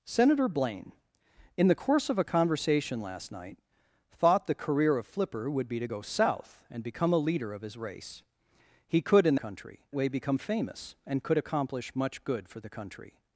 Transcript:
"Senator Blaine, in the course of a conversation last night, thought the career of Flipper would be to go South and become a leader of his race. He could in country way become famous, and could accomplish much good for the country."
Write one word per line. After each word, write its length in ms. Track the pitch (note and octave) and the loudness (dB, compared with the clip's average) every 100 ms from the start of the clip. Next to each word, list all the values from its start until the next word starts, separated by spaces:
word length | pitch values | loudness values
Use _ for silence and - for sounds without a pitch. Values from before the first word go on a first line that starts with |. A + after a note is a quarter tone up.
"Senator 420 | - - B3+ C#4+ C4 | -2 4 6 6 2
Blaine, 460 | D3 B2+ G2 - _ _ _ _ _ - - | 0 -2 -4 -14 _ _ _ _ _ -12 4
in 100 | F#3 | 4
the 80 | |
course 340 | E3+ - C#4+ - | 4 4 2 2
of 80 | G#3 | -2
a 60 | |
conversation 760 | E3+ E3+ E3+ D3+ - D3 - A#2+ | 2 2 2 2 2 0 0 -6
last 300 | G2+ F#2 - | -6 -10 -10
night, 260 | G2 F2+ - _ _ _ _ _ | -12 -12 -16 _ _ _ _ _
thought 380 | _ E3+ F#3 - | _ 4 4 0
the 80 | |
career 420 | D3 - C#3+ D3+ C3 | -4 0 2 4 2
of 100 | - | -2
Flipper 420 | - F#3+ A2+ B2 | -4 -4 -2 -4
would 180 | C#3 B2 | -4 -2
be 120 | A#2 | -4
to 80 | |
go 160 | A#2 G#2+ | -4 -6
South 640 | - - G#3+ A2 - - _ | -6 0 0 0 -10 -20 _
and 120 | A#2 | -10
become 300 | A#2 - E3+ | -10 -2 2
a 60 | E3+ | 2
leader 340 | D3+ E3+ A2 | 0 -2 -6
of 80 | G#2 | -8
his 160 | G#2+ A2+ | -12 -10
race. 460 | A2 F#2 - - _ _ _ _ _ _ _ | -10 -10 -16 -18 _ _ _ _ _ _ _
He 140 | E3 | 0
could 260 | - G3+ E3 | 6 6 6
in 80 | C3+ | 2
country 500 | A2+ F#2+ - G2+ _ | -2 -12 -16 -20 _
way 140 | C#3+ C3+ | -4 -2
become 300 | C3 C#3+ C3+ | -2 -2 -2
famous, 580 | - A3 A#2 - - - | -2 -4 -4 -8 -16 -18
and 180 | - C#3 | -6 -4
could 140 | - D#3 | 0 -2
accomplish 580 | - D3+ C3+ B2+ - | 0 -4 -2 -6 -6
much 280 | C3 C3 - | -4 -4 -6
good 240 | - A#2+ F2 | -6 -6 -6
for 120 | - | -16
the 100 | G#2+ | -14
country." 500 | - G2 - G2+ _ _ | -12 -12 -14 -18 _ _